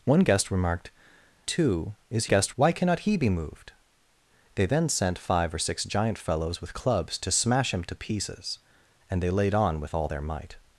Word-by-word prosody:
One 140 +8 +6
guest 100 - +4
remarked, 90 -2 -1 0.5
"Too, 95 +4 0
is 115 +1 0
guest; 100 -2 +3
why 150 +6 +5
cannot 175 -1 +1
he 210 -1 +1
be 120 - +2
moved?" 80 -5 -5 0.8
They 100 - +3
then 155 - +2
sent 90 -7 +1
five 85 -3 0
or - - -4
six - - -1
giant 105 +1 -1
fellows 80 +2 -3
with - - -11
clubs - - -1
to 95 - -5
smash 125 +4 +4
him 90 -2 -2
to 95 - -9
pieces, 105 0 -5 0.5
and 95 -2 -2
they 90 - 0
laid 100 +2 +1
on 105 -8 +2
with 75 +2 -10
all 80 -2 -1
their 75 -2 -5
might. 75 0 -9
100 Hz, 190 wpm, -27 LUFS, 85-115 Hz, 0.8 s, One